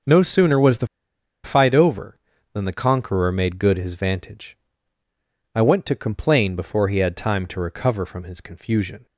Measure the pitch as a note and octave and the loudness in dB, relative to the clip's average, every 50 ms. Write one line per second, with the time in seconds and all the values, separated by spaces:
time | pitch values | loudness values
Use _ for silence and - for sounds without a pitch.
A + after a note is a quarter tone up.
0 | _ C3+ D3+ F3+ F#3 - - G3 F#3 D#3+ C#3+ C3+ C3+ C3+ B2 - - - _ _ | _ 4 4 4 4 4 2 2 4 4 4 4 4 4 4 2 -4 -8 _ _
1 | _ _ _ _ _ _ _ _ - - - C#3 C3+ C3 A#2+ C#3+ E3+ F3 A#2 F#2+ | _ _ _ _ _ _ _ _ -18 -2 2 2 4 4 4 4 4 4 2 -4
2 | - G#2+ _ _ _ _ _ _ _ _ _ G#2 G2 F#2+ F2+ - - B2+ C3 C3 | -14 -16 _ _ _ _ _ _ _ _ _ -6 -6 -6 -6 -2 0 0 0 0
3 | A#2+ - G2 F#2+ F2+ F2+ F#2 F#2+ F#2 F#2 F2+ F#2+ G2+ G2+ F#2+ F2 F2+ F#2 F2 - | -2 -2 0 0 0 0 0 0 -2 -2 -2 0 0 0 2 0 -4 -8 -6 -4
4 | G2 F#2+ F#2+ F2+ - - G2+ - - - _ _ _ _ _ _ _ _ _ _ | -2 -2 -2 -4 -8 -14 -20 -20 -20 -20 _ _ _ _ _ _ _ _ _ _
5 | _ _ _ _ _ _ _ _ _ _ _ A2+ A2+ B2 F3+ G3 - - C#3 - | _ _ _ _ _ _ _ _ _ _ _ 2 2 4 2 0 0 -6 -6 -4
6 | - A2+ G#2+ - - D#3 D#3 C3+ G#2 F#2+ F2+ F2 F2 - - G#2+ G2+ F#2+ G2+ F#2+ | -4 -6 -6 -4 0 0 2 2 2 0 -4 -6 -8 -4 -2 -2 -2 0 0 0
7 | F#2 F2+ F2 - - A2+ G#2 G2 F#2 F2 - F#2 F2 E2+ _ - - B2+ A2+ G2+ | 0 0 -2 -4 -4 -4 -4 -4 -4 -6 -6 -6 -6 -6 _ -2 -2 -2 -2 -2
8 | F#2 - - F2+ D#2 F2 F2+ - _ - E2+ - - - A2 G#2+ G2 F2+ - - | -6 -8 -8 -12 -12 -12 -16 -16 _ -20 -20 -16 -6 -2 -2 -2 -2 -4 -10 -18
9 | _ _ _ | _ _ _